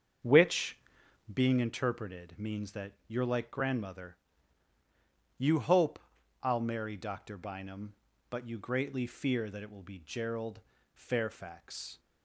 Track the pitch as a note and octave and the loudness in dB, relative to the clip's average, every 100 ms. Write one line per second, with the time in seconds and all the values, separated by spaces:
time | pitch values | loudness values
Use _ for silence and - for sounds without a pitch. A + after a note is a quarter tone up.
0 | _ _ A#2+ D3 F3 - - - _ _ | _ _ 8 8 8 2 -6 -10 _ _
1 | _ _ - G2+ B2+ B2+ A#2+ - B2+ A#2 | _ _ -6 2 4 4 2 0 0 0
2 | G#2 F2+ E2+ E2 G#2+ G#2+ G#2 G#2+ G2 _ | -8 -10 -14 -8 -4 -4 -4 -8 -10 _
3 | _ A2+ B2 B2 A#2 - C3+ B2+ G2 F#2 | _ -2 2 0 -2 -2 0 0 -4 -10
4 | F2+ - _ _ _ _ _ _ _ _ | -14 -16 _ _ _ _ _ _ _ _
5 | _ _ _ _ C3+ D#3+ A2 F3+ D#3 - | _ _ _ _ 2 2 6 4 4 -2
6 | _ _ _ _ C3 A#2+ A#2 A2+ G#2+ G#2 | _ _ _ _ 0 0 0 -2 -4 -6
7 | G#2+ F#2+ - G2 G2+ F#2+ F#2+ F#2+ G#2 - | -6 -8 -10 -10 -8 -8 -10 -10 -12 -14
8 | _ _ _ A#2+ B2 A2+ - B2+ C#3 C3+ | _ _ _ -8 -6 -8 -2 -2 0 -2
9 | A#2+ - C3+ B2 G#2+ G2+ G#2 G#2 F2+ F#2+ | -4 -2 0 2 0 -6 -10 -12 -12 -14
10 | D#2+ A#2+ A2+ A2+ A2+ G#2 _ _ _ _ | -8 -4 -4 -4 -6 -10 _ _ _ _
11 | - B2 A2 - F2+ E2 - - - - | -2 0 0 -4 -14 -14 -14 -12 -12 -16
12 | _ _ | _ _